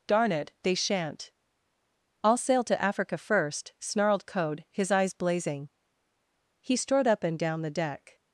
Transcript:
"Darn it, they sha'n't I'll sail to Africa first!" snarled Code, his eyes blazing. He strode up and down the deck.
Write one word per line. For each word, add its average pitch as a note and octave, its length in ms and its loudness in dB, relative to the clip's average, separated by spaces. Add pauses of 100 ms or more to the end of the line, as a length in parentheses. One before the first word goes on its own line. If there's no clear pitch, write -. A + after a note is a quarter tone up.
"Darn A3 240 4
it, D3+ 220 -4 (100)
they F#3 120 2
sha'n't F3 560 -4 (920)
I'll A3 140 6
sail B3+ 280 2
to - 180 0
Africa G3 340 -2
first!" D#3+ 640 -2
snarled G#3 460 0
Code, D#3+ 440 -4
his G3 220 -2
eyes F#3+ 220 2
blazing. E3+ 560 -4 (880)
He B3+ 160 -2
strode C4+ 320 0
up G#3+ 160 2
and E3 140 -2
down D#3+ 240 -2
the D#3 80 -4
deck. D3+ 500 -6 (140)